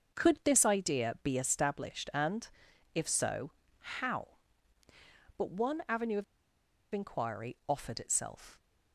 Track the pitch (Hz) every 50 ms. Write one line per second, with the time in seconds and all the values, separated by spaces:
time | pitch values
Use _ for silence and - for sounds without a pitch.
0 | _ _ _ - - 339 311 - _ 294 277 - - 220 208 196 185 - 147 127
1 | 113 113 117 - _ 143 131 127 131 - - - 151 143 143 - 131 - - -
2 | - - - 143 147 160 196 233 - - - - - - - _ _ _ _ 165
3 | 156 - - - - 110 104 104 120 - _ _ _ _ _ _ - - - -
4 | 269 254 202 123 - - - _ _ _ _ _ _ _ _ _ - - - -
5 | - - - - - - - - 302 - 151 190 233 262 302 320 - - 226 226
6 | 240 226 208 202 202 _ _ _ _ _ _ _ _ _ _ _ _ _ - 202
7 | 202 - - - 117 113 107 101 113 123 - _ _ - 143 - - - 117 -
8 | - - - - 113 107 - - - - - _ _ _ _ _ _ _